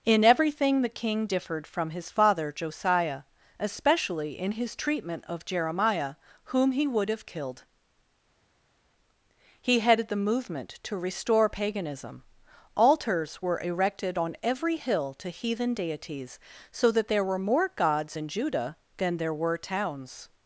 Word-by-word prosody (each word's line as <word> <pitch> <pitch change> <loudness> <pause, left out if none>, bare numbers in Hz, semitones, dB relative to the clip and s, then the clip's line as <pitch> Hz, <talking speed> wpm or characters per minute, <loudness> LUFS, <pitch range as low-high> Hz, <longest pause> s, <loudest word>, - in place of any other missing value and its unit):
In 220 -1 +6
everything 275 +2 +6
the 240 - +1
king 220 -1 -2
differed 170 -6 -3
from 165 -2 -3
his 170 +1 -8
father 200 -9 +4
Josiah, 165 -2 0 0.4
especially 200 - 0
in 190 +3 -2
his 235 +1 -5
treatment 170 - -3
of 170 0 -7
Jeremiah, 170 -3 0 0.3
whom 260 +1 +3
he 290 +3 +1
would 220 -6 0
have 220 0 -3
killed. 135 -6 -8 2.0
He 245 -2 +4
headed 230 0 +5
the 205 - -3
movement 205 - -3
to 205 - -5
restore 210 +4 +2
paganism; 175 - -5 0.5
altars 215 - +4
were 180 -2 -1
erected 185 +1 -1
on 165 -1 -2
every 320 +8 0
hill 140 - -1
to 185 - -10
heathen 235 +6 -2
deities, 155 - -7 0.3
so 240 -2 +4
that 225 -2 +1
there 205 -3 +2
were 190 0 -1
more 295 - +2
gods 150 0 +1
in 155 -1 -6
Judah 215 - -3 0.2
than 180 -3 0
there 160 -1 -2
were 165 +2 -1
towns. 165 -9 -6
190 Hz, 140 wpm, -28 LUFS, 165-230 Hz, 2.0 s, In